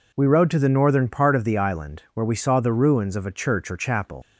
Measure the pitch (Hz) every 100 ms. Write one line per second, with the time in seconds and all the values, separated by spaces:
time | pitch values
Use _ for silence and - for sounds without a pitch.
0 | _ - 139 156 175 160 135 135 143 139
1 | 123 - 143 139 110 104 98 85 73 78
2 | _ - 113 117 139 131 117 113 147 131
3 | 98 98 95 - - 104 - 90 - 113
4 | 95 67 -